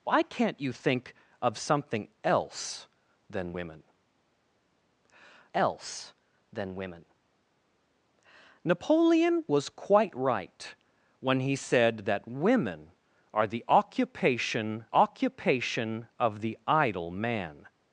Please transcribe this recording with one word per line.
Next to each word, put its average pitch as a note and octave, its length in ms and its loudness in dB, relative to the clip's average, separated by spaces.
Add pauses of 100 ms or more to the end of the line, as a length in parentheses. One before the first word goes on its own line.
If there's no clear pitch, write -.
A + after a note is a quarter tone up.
Why D4 200 2
can't - 360 -2
you C3+ 120 -4
think B2+ 420 -2 (280)
of A#2 160 0
something C#3+ 520 -2 (140)
else - 640 -2 (420)
than F2+ 260 -6
women E2 300 -10 (1700)
else - 600 -4 (400)
than F#2+ 240 -6
women? F2+ 280 -10 (1600)
Napoleon E4 840 2
was C#3+ 220 0
quite G#3 440 2
right A#2+ 640 -4 (440)
when C3 200 0
he C3+ 160 0
said A#2 440 2
that G2+ 280 -2
women B2 640 -2 (400)
are G#2+ 160 2
the A2+ 200 -6
occupation B2+ 1200 0
occupation C3 1160 0 (120)
of G#2+ 220 0
the A2 260 -6
idle G#2+ 440 0
man. F#2+ 580 -6 (240)